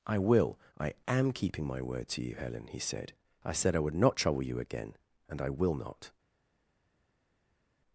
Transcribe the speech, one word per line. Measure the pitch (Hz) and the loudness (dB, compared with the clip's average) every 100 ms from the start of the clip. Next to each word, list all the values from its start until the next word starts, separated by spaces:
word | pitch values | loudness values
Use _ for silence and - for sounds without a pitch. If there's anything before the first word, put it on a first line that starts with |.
| - | 0
"I | 104 | 0
will, | 95 117 65 - - - | 6 6 6 -2 -20 -6
I | 76 - - | -6 -4 -2
am | 127 135 | 2 2
keeping | 123 95 - 73 | 0 -2 -2 -4
my | 65 | -4
word | 64 64 57 | -4 -6 -6
to | - | -6
you, | 62 | -6
Helen," | 55 64 57 | -6 -6 -8
he | 57 62 | -10 -8
said. | - 53 - - _ _ | -6 -6 -8 -14 _ _
"I | - | -4
said | 90 95 | 2 2
I | 82 | 2
would | 76 | 0
not | 80 127 | 4 4
trouble | - - 69 | 4 0 0
you | 65 62 | -2 -4
again; | - 60 53 - _ _ - | -4 -6 -8 -14 _ _ -12
and | 71 | -6
I | 67 | -4
will | 69 90 | 0 0
not. | 71 60 - - _ _ _ _ _ _ _ _ _ _ _ _ _ _ _ _ _ _ | 0 -6 -12 -20 _ _ _ _ _ _ _ _ _ _ _ _ _ _ _ _ _ _